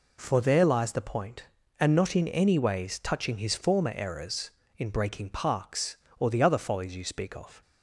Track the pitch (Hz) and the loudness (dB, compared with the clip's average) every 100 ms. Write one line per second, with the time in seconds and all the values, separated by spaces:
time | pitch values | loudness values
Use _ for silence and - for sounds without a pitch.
0 | _ - - 127 123 147 175 120 117 - | _ -18 0 2 4 4 6 4 0 -4
1 | - 113 101 - - _ _ _ 151 156 | -4 -6 -8 -14 -20 _ _ _ 4 6
2 | 185 185 165 - 196 170 117 95 92 - | 4 2 0 2 4 4 2 0 -6 -6
3 | - 156 - 110 110 - - 196 147 - | -4 -4 -4 -4 -4 0 2 2 0 -4
4 | 98 80 76 - - _ _ _ 113 107 | -6 -6 -8 -8 -10 _ _ _ -4 -2
5 | 104 - 101 - 160 104 - - - - | -2 -4 -8 -4 -2 -2 -4 -8 -8 -10
6 | _ _ 120 117 160 139 - 101 92 92 | _ _ 0 4 4 2 -2 -4 -4 -8
7 | 90 - 95 - - - _ _ | -8 -8 -10 -12 -16 -20 _ _